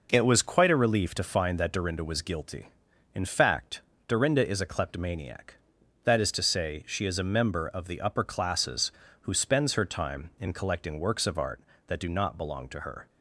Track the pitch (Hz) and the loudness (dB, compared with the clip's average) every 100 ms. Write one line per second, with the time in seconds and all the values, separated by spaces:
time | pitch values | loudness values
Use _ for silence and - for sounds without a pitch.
0 | - 123 120 117 - - 180 151 117 107 | 4 4 6 4 4 4 6 6 4 4
1 | 90 - - 101 90 85 85 95 87 80 | 2 -2 0 0 0 0 0 0 -2 -2
2 | 80 78 - 82 - - - _ _ _ | -4 -6 -4 -6 -6 -12 -14 _ _ _
3 | _ - 95 - 131 76 - - _ _ | _ -6 -4 4 4 2 -6 -16 _ _
4 | - 113 143 143 123 98 92 - 90 90 | -2 2 4 4 2 0 -2 -2 -4 -4
5 | 87 85 67 - - - _ _ _ _ | -4 -4 -8 -14 -18 -20 _ _ _ _
6 | - 117 104 - - 95 80 76 - - | 2 4 4 0 0 0 -2 -6 -8 -4
7 | 98 90 92 107 117 87 80 92 87 90 | -2 0 0 2 2 0 -4 -6 -8 -4
8 | 104 - - - 90 85 - 60 - - | -2 -2 -4 -2 -2 0 -2 -2 -4 -4
9 | - _ - 95 - 135 143 - 98 - | -20 _ -4 -2 2 2 2 0 -2 -2
10 | 73 69 82 _ 98 85 95 85 85 76 | -4 -6 -12 _ -8 -4 -2 -2 -4 -4
11 | 90 113 104 76 67 60 _ _ _ 85 | -2 0 -2 -2 -4 -6 _ _ _ -4
12 | 87 87 98 - 76 69 64 73 76 - | -2 0 -2 -2 -6 -6 -8 -10 -10 -12
13 | - _ | -18 _